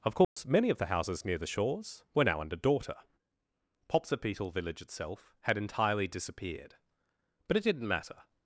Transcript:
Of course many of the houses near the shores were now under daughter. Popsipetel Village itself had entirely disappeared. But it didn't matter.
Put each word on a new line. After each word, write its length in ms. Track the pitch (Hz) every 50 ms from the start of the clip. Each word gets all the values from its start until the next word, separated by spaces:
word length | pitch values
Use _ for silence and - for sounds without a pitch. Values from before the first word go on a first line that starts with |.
| -
Of 120 | 113 -
course 300 | - 185 - _ - -
many 240 | 120 143 208 240 240
of 80 | 139
the 100 | - 95
houses 360 | 85 95 85 82 101 92 80 -
near 140 | 98 90
the 80 | 80 82
shores 580 | - - - 101 127 160 214 220 - - - _ _ _
were 100 | 147 143
now 180 | 104 78 78
under 140 | 78 80 87
daughter. 400 | 87 - 131 147 127 - - - - - _ _ _ _ _ _ _ _ _ _ _ _ _ _ _ _
Popsipetel 680 | - - 165 - - 143 131 - 110 95 - 101 90 85
Village 280 | 95 87 85 82 -
itself 520 | 87 - - - 82 80 - - - - _ _
had 160 | - - 110
entirely 500 | 104 104 104 - - 110 104 104 104 98
disappeared. 680 | 90 85 92 - - - - 101 90 80 - - - - _ _ _ _ _ _ _ _ _ _ _ _ _ _
But 100 | - 175
it 60 | 214 208
didn't 240 | 226 180 135 117
matter. 360 | 104 95 82 - - - - - _ _ _ _